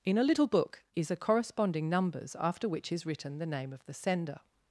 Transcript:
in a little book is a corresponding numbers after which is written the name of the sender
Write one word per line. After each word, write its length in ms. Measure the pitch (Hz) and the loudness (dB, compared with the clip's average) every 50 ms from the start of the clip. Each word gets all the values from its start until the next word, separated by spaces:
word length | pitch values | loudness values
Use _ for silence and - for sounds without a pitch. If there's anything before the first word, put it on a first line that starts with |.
| _ | _
in 140 | 190 196 | 2 2
a 60 | 220 262 | 4 4
little 240 | 277 320 294 294 | 4 6 4 4
book 360 | 226 - 180 - - - - _ _ _ | 6 6 4 4 2 -6 -20 _ _ _
is 160 | 170 160 - | -4 -2 -2
a 40 | 180 | -2
corresponding 720 | - - - 220 226 233 - - - 214 196 160 156 156 | -2 2 4 4 4 4 0 -2 0 0 0 0 0 0
numbers 480 | 160 175 185 190 180 - - - 143 - - | 0 2 2 2 0 -2 -4 -10 -10 -6 -2
after 280 | 156 170 170 - - | -2 -2 0 0 -2
which 240 | 214 160 - - - | -2 -2 -2 -4 -4
is 140 | 170 170 - | -6 -4 -4
written 320 | 160 151 - - 143 143 | -4 -6 -6 -6 -10 -8
the 80 | 151 170 | -6 -6
name 260 | 160 151 135 131 135 | -4 -4 -4 -6 -8
of 140 | 135 123 - | -10 -14 -14
the 80 | - 139 | -14 -14
sender 460 | - - 196 185 175 170 151 - - _ _ _ _ _ _ | -4 -2 0 0 0 -2 -4 -8 -10 _ _ _ _ _ _